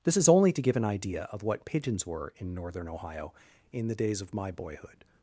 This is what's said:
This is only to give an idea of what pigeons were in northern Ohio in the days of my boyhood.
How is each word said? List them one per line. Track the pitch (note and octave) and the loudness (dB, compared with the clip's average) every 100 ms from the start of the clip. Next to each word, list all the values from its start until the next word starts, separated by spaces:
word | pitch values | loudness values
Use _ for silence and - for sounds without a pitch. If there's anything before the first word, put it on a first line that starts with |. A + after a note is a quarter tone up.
This | - F#3+ | 2 4
is | E3+ | 8
only | F3+ G3 | 8 8
to | D#3+ | 4
give | B2+ B2 | 2 2
an | |
idea | G#2+ G2+ F#2+ E2+ F2+ | 0 0 -4 -6 -6
of | G#2 | -4
what | G#2 G#2+ | -2 -4
pigeons | - D#3+ C3+ G#2 F2+ | -2 -4 -2 -4 -4
were | D#2+ C#2+ _ | -6 -8 _
in | F#2 | -8
northern | F2+ F2 F2 E2 | -8 -8 -8 -10
Ohio | E2 E2 D#2 D2+ _ - _ _ | -10 -10 -8 -10 _ -20 _ _
in | B2+ A2+ | -6 -4
the | A2 | 0
days | A2 G#2 | 0 -2
of | F#2+ | -4
my | G#2 F#2+ | -6 -6
boyhood. | F2 E2+ D2+ - - - _ | -6 -10 -12 -16 -20 -20 _